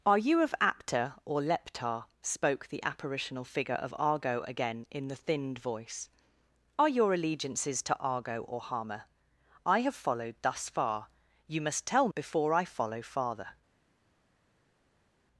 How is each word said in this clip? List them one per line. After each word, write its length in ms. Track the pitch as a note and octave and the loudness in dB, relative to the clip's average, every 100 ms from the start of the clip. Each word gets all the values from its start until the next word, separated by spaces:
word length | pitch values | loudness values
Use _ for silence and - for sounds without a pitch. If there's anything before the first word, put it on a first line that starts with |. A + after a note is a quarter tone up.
"Are 140 | G#3 G3+ | 8 6
you 240 | A#3 E4 | 6 4
of 140 | D#4 - | 4 2
Aptor 540 | - - - B2 B2+ - | 0 -2 -2 0 0 -6
or 160 | - D3 | -4 -2
Leptar?" 640 | D3 E3+ - - A#2+ A#2 - _ | 2 0 -2 -6 -4 -4 -8 _
spoke 460 | - - D3+ C3+ - | -6 0 0 0 -4
the 140 | - | -4
apparitional 600 | - - C#3+ C#3 - B2+ | -4 -4 -6 -4 -4 -8
figure 320 | B2+ - B2+ | -4 -4 -2
of 180 | B2 B2+ - | -2 -2 0
Argo 420 | D3+ D3+ C#3 A#2+ - | 2 2 0 -2 -4
again 400 | B2 A#2+ A2+ A#2 | -2 -2 -4 -8
in 200 | C#3+ C3+ | -8 -6
the 60 | |
thinned 440 | C#3 - D3+ C3+ C3 | -4 0 0 -2 -4
voice. 500 | B2+ A2 A2+ - - _ _ _ _ _ _ - | -4 -6 -8 -12 -12 _ _ _ _ _ _ 2
"Are 100 | D4+ | 4
your 240 | B3 G#3 | 6 4
allegiances 720 | F3+ D#3+ D#3 C#3 B2 D3 C3 | 4 2 -2 -4 -4 -2 -4
to 120 | - - | 0 0
Argo 420 | C3+ B2+ A#2+ A#2 | 0 -2 -2 -6
or 160 | - A#2+ | -4 -8
Hama? 440 | - B2 A2 G#2 - _ _ _ _ - | -4 -4 -4 -10 -12 _ _ _ _ -4
I 180 | E3+ G3+ | 2 4
have 140 | C4 | 4
followed 420 | - - A#2 A#2 A2+ | 0 0 0 -4 0
thus 280 | C3 - - | -2 0 -4
far. 400 | - B2 G#2+ A2 _ _ _ | 0 0 -2 -8 _ _ _
You 160 | - D#3 | -6 -2
must 240 | D3+ - | -2 -2
tell 240 | - B3 B3+ | 2 4 4
before 400 | D3+ - E3 D3+ | 0 -2 2 4
I 100 | E3 | 2
follow 380 | F3+ - A2+ A2+ | 0 -2 -2 -2
farther." 540 | A2+ C#3 B2 G#2+ F#2+ - _ _ _ _ _ _ _ _ _ _ _ _ _ _ _ _ _ | -4 -2 -2 -4 -10 -14 _ _ _ _ _ _ _ _ _ _ _ _ _ _ _ _ _